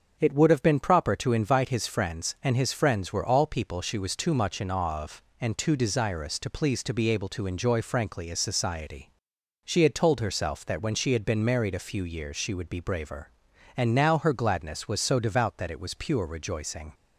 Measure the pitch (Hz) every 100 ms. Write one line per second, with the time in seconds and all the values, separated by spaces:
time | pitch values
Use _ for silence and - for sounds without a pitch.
0 | _ _ 156 143 156 156 165 147 - 180
1 | - 101 131 113 104 131 127 123 - -
2 | 90 82 - - 143 123 127 - 151 107
3 | 90 101 - 131 151 - - 87 - 110
4 | 92 - - 139 98 - 95 95 85 78
5 | 76 - _ _ 120 104 - 143 117 131
6 | 110 85 76 - - - 151 117 - 113
7 | 113 107 98 - 98 90 123 117 - 131
8 | 104 - 85 85 - - 95 82 76 71
9 | - _ _ _ _ _ - 180 156 -
10 | 170 127 107 - 78 73 - 87 110 110
11 | 143 120 101 107 110 123 107 90 - 104
12 | 87 82 73 73 - 90 85 87 85 90
13 | 76 69 - _ _ _ - - 120 120
14 | 151 160 165 123 113 90 78 78 - 104
15 | - 131 110 123 110 - 87 76 87 -
16 | - 139 80 80 87 80 76 - 76 -
17 | _